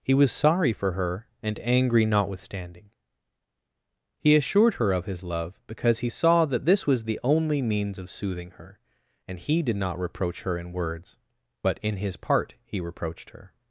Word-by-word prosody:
He 135 Hz, -, +3 dB
was 140 Hz, -2 st, +5 dB
sorry 155 Hz, -4 st, +3 dB
for 95 Hz, -2 st, -2 dB
her, 90 Hz, +4 st, -3 dB, 0.2 s
and 110 Hz, -1 st, -3 dB
angry 120 Hz, -2 st, +3 dB
notwithstanding. 100 Hz, -2 st, -3 dB, 1.3 s
He 150 Hz, 0 st, +6 dB
assured 205 Hz, -, +4 dB
her 110 Hz, -5 st, +1 dB
of 90 Hz, -1 st, -1 dB
his 95 Hz, -2 st, -6 dB
love 85 Hz, 0 st, -5 dB
because 115 Hz, +1 st, 0 dB
he 120 Hz, -, -1 dB
saw 165 Hz, +5 st, +4 dB
that 135 Hz, -3 st, -2 dB
this 190 Hz, +4 st, +4 dB
was 130 Hz, -5 st, +2 dB
the 110 Hz, -1 st, -3 dB
only 150 Hz, +1 st, +2 dB
means 105 Hz, -4 st, -1 dB
of 95 Hz, 0 st, -10 dB
soothing 90 Hz, -3 st, -6 dB
her, -, -, -19 dB, 0.5 s
and 95 Hz, -1 st, -8 dB
he 155 Hz, -, +1 dB
did 120 Hz, -9 st, -1 dB
not 95 Hz, -3 st, -3 dB
reproach 90 Hz, 0 st, -4 dB
her 90 Hz, -2 st, -1 dB
in 85 Hz, +1 st, -9 dB
words, 85 Hz, -1 st, -5 dB, 0.5 s
but -, -, +1 dB
in 105 Hz, -1 st, -2 dB
his 95 Hz, -2 st, -4 dB
part -, -, 0 dB
he 110 Hz, -4 st, -5 dB
reproached 85 Hz, -1 st, -7 dB
her. -, -, -19 dB
105 Hz, 180 wpm, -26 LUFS, 90-130 Hz, 1.3 s, He